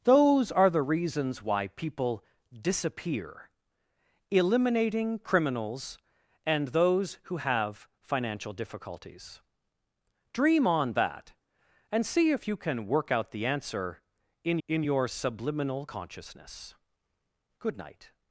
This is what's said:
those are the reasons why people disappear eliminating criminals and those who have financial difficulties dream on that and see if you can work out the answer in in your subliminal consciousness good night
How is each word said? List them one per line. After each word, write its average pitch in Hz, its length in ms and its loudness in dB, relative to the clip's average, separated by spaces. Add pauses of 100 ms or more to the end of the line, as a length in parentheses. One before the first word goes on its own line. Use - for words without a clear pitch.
those 277 480 6
are 190 180 6
the 160 120 2
reasons 139 600 -2
why 101 240 0
people 123 560 -4 (280)
disappear 120 1000 -4 (800)
eliminating 226 920 2
criminals 131 760 0 (480)
and 147 240 0
those 180 540 2
who 175 140 -8
have 113 500 -2 (120)
financial 110 540 -4
difficulties - 880 -12 (920)
dream 302 320 4
on 151 280 2
that 95 400 -2 (580)
and 226 140 0
see 330 260 2
if - 160 -2
you 208 100 -2
can 120 300 -4
work 143 240 0
out 117 200 0
the 110 140 -4
answer 107 560 -4 (420)
in 170 240 0
in 160 140 0
your 139 260 0
subliminal 139 760 -4
consciousness - 920 -14 (840)
good - 180 -4
night - 360 -16 (180)